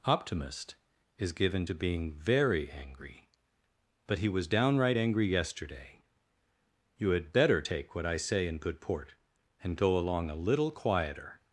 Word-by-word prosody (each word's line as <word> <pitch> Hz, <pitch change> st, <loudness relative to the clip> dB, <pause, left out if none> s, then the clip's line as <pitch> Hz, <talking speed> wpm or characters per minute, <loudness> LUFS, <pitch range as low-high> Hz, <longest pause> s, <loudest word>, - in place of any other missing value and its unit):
Optimist -, -, -1 dB, 0.5 s
is 90 Hz, -, -2 dB
given 95 Hz, +1 st, 0 dB
to 95 Hz, -, -4 dB
being 85 Hz, -2 st, -3 dB
very 105 Hz, -, +2 dB
angry, 65 Hz, -2 st, -16 dB, 0.8 s
but -, -, -1 dB
he 110 Hz, -, +1 dB
was 95 Hz, -3 st, -1 dB
downright 125 Hz, +2 st, +4 dB
angry 115 Hz, -2 st, +2 dB
yesterday. 90 Hz, -3 st, -4 dB, 1.0 s
You 100 Hz, -3 st, +1 dB
had 85 Hz, -3 st, -1 dB
better -, -, +6 dB
take -, -, -6 dB
what 85 Hz, -, -5 dB
I 85 Hz, -1 st, -1 dB
say 90 Hz, +3 st, 0 dB
in 80 Hz, -1 st, -6 dB
good 75 Hz, -, -6 dB
port, -, -, -6 dB, 0.5 s
and 90 Hz, -2 st, -4 dB
go 95 Hz, +1 st, +3 dB
along 85 Hz, -2 st, -1 dB
a -, -, -8 dB
little 145 Hz, -, +1 dB
quieter." 80 Hz, -, -2 dB
90 Hz, 150 wpm, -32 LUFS, 80-105 Hz, 1.0 s, better